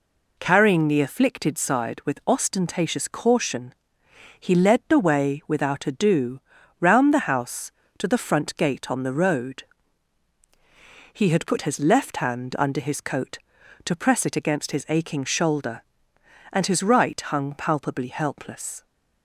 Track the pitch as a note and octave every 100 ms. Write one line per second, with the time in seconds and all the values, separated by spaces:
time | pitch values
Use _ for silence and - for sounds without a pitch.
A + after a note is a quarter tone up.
0 | _ _ _ _ - F#3+ G#3+ E3+ D#3 D3
1 | C#3 - B3+ - D#3+ E3+ - C3 A2+ A#2
2 | - C#3 - A#3+ - G3 E3+ - E3 C#3+
3 | - - A#3 A#3+ - A#2+ B2 _ _ _
4 | _ - - _ - F3+ F#3 A#3+ _ D#4
5 | F3 C#3+ C#3 C#3+ - D3+ C#3+ C#3 - C3+
6 | G#3 E3 B2 C3 _ _ _ _ F3 A3+
7 | C#4+ D4 - C3 A#2+ - - _ _ _
8 | F#3+ F3 - D#3 D3 - D#3 B2+ - C3
9 | C3 C3+ F#3 C#3+ B2+ C3 _ _ _ _
10 | _ _ _ _ _ _ _ _ - -
11 | - - G3 D#3+ - A#3 - - D3 B3
12 | - - C3 A#2+ B2 - C#3 C#3+ C#3+ C#3
13 | - C#3 - - _ _ - - - F3
14 | - B3 D#3 D#3 D#3+ D3 - C#3+ - D#3
15 | D#3+ D3 B2+ - E3 D3+ B2 A2+ _ _
16 | _ _ _ - - G3 F3+ F#3 F#3+ B3
17 | C#3+ - - D3 C#3 C#3 - D3+ - C#3
18 | B2 - D3+ - - A#2+ - - _ _
19 | _ _